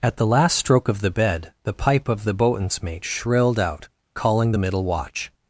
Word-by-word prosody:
At 120 Hz, -, 0 dB
the 115 Hz, -, +1 dB
last 120 Hz, +10 st, +4 dB
stroke 125 Hz, -2 st, +3 dB
of 105 Hz, -4 st, -1 dB
the 100 Hz, -2 st, 0 dB
bed 90 Hz, -5 st, -1 dB
the 105 Hz, -, -4 dB
pipe 140 Hz, +5 st, 0 dB
of 110 Hz, -3 st, -2 dB
the 105 Hz, -1 st, -1 dB
Boatswain's 100 Hz, -2 st, 0 dB
Mate 85 Hz, -2 st, -9 dB
shrilled 120 Hz, 0 st, +1 dB
out, 85 Hz, -7 st, -3 dB, 0.3 s
calling 115 Hz, +1 st, +1 dB
the 110 Hz, -, 0 dB
Middle 95 Hz, -1 st, -1 dB
Watch. 85 Hz, -5 st, -5 dB
110 Hz, 205 wpm, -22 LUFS, 95-120 Hz, 0.3 s, last